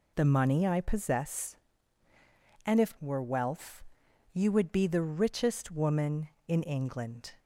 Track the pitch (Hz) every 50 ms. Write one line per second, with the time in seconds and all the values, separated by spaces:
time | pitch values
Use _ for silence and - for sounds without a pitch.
0 | _ _ _ - 151 143 139 135 131 135 135 156 190 190 175 180 180 - - 208
1 | - - 131 120 143 - - - - - - _ _ _ _ _ _ _ _ _
2 | _ _ _ _ _ _ _ _ _ _ _ - _ - 220 226 226 - - _
3 | 156 139 139 135 127 120 131 127 123 123 151 - - - - - - - - _
4 | _ _ _ _ _ _ _ 175 196 214 196 220 196 156 - 190 190 180 170 170
5 | 165 156 151 160 214 226 - - - 240 - - - - 170 151 156 151 151 151
6 | 151 147 151 151 156 151 _ _ _ - 170 165 160 156 143 131 135 127 113 127
7 | 117 113 117 117 - - - _ _